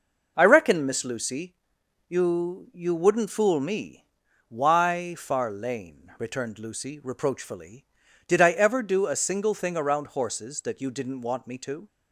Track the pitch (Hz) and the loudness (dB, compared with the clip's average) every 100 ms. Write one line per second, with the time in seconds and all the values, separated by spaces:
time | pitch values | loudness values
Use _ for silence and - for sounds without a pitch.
0 | _ _ _ - 185 302 311 180 135 127 | _ _ _ 4 8 8 6 2 0 -4
1 | 127 117 - 131 180 _ _ _ _ _ | -6 -6 -6 -8 -10 _ _ _ _ _
2 | _ 175 175 170 175 190 170 180 175 165 | _ 0 2 0 -2 -8 -16 -6 -2 4
3 | 185 220 208 - 208 156 143 208 90 64 | 4 4 -2 2 2 2 0 -6 -8 -16
4 | _ _ _ _ _ 113 143 170 175 175 | _ _ _ _ _ 0 4 4 2 -2
5 | 175 170 - 135 120 101 117 120 87 71 | -8 -12 -4 -4 -2 -6 -6 -6 -10 -20
6 | 87 - 113 135 117 104 110 110 131 147 | -20 -10 -8 -6 -8 -8 -12 -10 -12 -12
7 | 131 120 143 123 - 98 82 120 _ _ | -10 -2 -2 -2 -10 -14 -14 -20 _ _
8 | _ _ - 170 175 175 208 254 202 190 | _ _ -2 4 6 6 2 2 0 0
9 | 185 139 - 190 214 202 180 170 143 147 | 0 -2 -2 -2 -2 -2 -4 -2 0 -2
10 | 143 143 113 - 110 147 123 113 135 123 | -2 -4 -4 -4 -10 -8 -8 -6 -6 -6
11 | 127 135 117 127 120 127 - 147 208 _ | -8 -8 -6 -6 -8 -12 -10 -12 -14 _
12 | _ | _